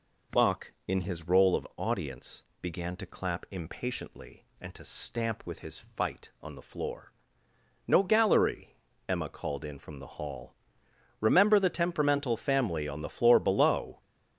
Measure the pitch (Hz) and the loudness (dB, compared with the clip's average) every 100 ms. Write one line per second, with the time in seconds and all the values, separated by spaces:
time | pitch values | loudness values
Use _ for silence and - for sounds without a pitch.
0 | _ _ _ 120 113 92 - _ - 95 | _ _ _ 4 4 2 -8 _ -2 -2
1 | 90 85 82 92 95 82 67 - 101 113 | 0 -6 4 6 6 2 -4 -6 -4 -2
2 | 73 64 - - _ _ 90 85 87 90 | -4 -8 -12 -14 _ _ -8 -4 -6 -6
3 | 92 - 92 87 - 95 85 - 123 - | -10 -6 -4 -4 -6 -8 -8 -6 -6 -6
4 | - - 64 - _ _ 95 - 76 - | -10 -12 -14 -16 _ _ -14 -10 -6 -6
5 | - 117 113 110 - 82 80 - - - | -4 -2 -2 -4 -6 -8 -8 -12 -12 -4
6 | 90 71 - _ 78 69 - 87 78 57 | -4 -4 -18 _ -12 -12 -12 -4 -4 -4
7 | - _ _ _ _ _ _ _ - 160 | -14 _ _ _ _ _ _ _ 2 2
8 | 190 214 220 135 87 60 - _ _ _ | 4 2 4 4 4 0 -14 _ _ _
9 | - 90 76 - 80 71 73 73 - 71 | -4 -2 -2 -4 -6 -4 -6 -8 -10 -10
10 | 65 - 73 65 62 _ _ _ _ _ | -10 -8 -8 -8 -12 _ _ _ _ _
11 | _ _ 110 151 202 202 190 - 175 165 | _ _ 2 4 4 4 2 0 -2 0
12 | 147 143 127 113 - 135 113 82 73 73 | 2 2 0 -2 0 0 2 0 -2 -4
13 | 73 - 117 117 87 101 151 85 64 - | -6 2 6 6 4 4 4 2 -4 -14
14 | _ _ _ | _ _ _